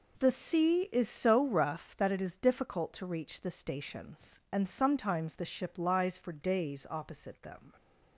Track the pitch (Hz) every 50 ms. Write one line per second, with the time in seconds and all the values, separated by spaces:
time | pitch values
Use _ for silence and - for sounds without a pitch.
0 | _ _ _ - 262 262 254 - - - - 320 320 330 339 359 370 - - 247
1 | 233 - - - - 233 220 247 285 277 220 165 139 147 156 160 - - - -
2 | 202 196 196 185 190 180 - _ - 254 247 - 254 - - 180 160 - - -
3 | 190 180 175 160 156 - - - - 185 - - - - 135 143 143 - - -
4 | - - 151 - - - - - _ _ - 202 196 185 - - 269 277 285 262
5 | - 208 175 160 160 160 - - 175 - - - 185 170 - - 170 175 185 185
6 | 185 185 - - - 185 160 147 - 185 190 190 170 143 143 135 - - - 156
7 | 151 - 147 - - 135 - _ - - - - - 139 - - _ _ _ _
8 | _ _ _